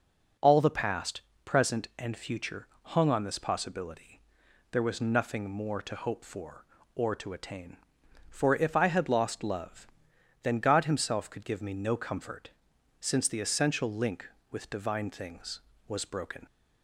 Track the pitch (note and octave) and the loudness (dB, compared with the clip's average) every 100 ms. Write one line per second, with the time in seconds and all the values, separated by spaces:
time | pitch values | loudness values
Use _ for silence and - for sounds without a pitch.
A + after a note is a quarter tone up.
0 | _ _ _ _ C#3+ D3 C#3+ - G#2+ F2+ | _ _ _ _ 8 8 6 2 -2 -2
1 | - - _ _ - C#3 B2 A#2 - - | -4 -10 _ _ 2 2 4 0 -6 -8
2 | A#2+ A2 - A#2 - G2+ - _ - E3+ | -8 -8 -6 -6 -6 -10 -16 _ 0 4
3 | D#3+ A#2 G2+ - - F2+ - F#2 F2 D#2+ | 4 4 0 -4 -2 -2 -4 -6 -8 -12
4 | - - _ _ _ _ _ B2 A#2 - | -20 -20 _ _ _ _ _ 0 0 0
5 | A2+ A#2 A2+ A2+ G2+ G2+ G#2+ G#2 - G2+ | 2 2 0 -6 -6 -6 -4 -6 -6 -6
6 | - A2 - G2+ D#2+ - _ _ _ - | -4 -6 -8 -12 -12 -16 _ _ _ -2
7 | A#2 G#2 G2+ F2 - G2 F2 - _ _ | -2 -2 -6 -10 -10 -12 -12 -20 _ _
8 | _ - - - C#3 C3+ D#3 D#3+ F3+ F3 | _ -20 -20 0 2 4 4 4 4 4
9 | C#3 A#2 A2+ - G#2+ F2+ E2 - - _ | 2 2 2 -2 -4 -4 -6 -16 -20 _
10 | _ _ _ _ B2 A#2 C3+ D3+ D3+ D3 | _ _ _ _ -2 2 6 6 6 0
11 | - A2 - A2 G2+ G2+ G2+ G2 G2+ A#2 | 0 -2 -4 -12 -6 -6 -4 -4 -2 -2
12 | - F#2+ - - - _ _ _ _ _ | -2 -6 -6 -14 -16 _ _ _ _ _
13 | - C3+ - A2 G2+ - D3+ - A#2+ G#2+ | 0 0 0 -2 -2 2 2 2 -2 0
14 | A#2 F2+ - _ _ A2 - G#2+ G#2+ G#2+ | -2 -2 -12 _ _ -12 -8 -6 -2 -2
15 | G#2 - F2+ F2 - - _ _ - G2+ | -4 -6 -12 -12 -14 -14 _ _ -8 -6
16 | - G2 E2 - - _ _ _ | -4 -6 -8 -12 -16 _ _ _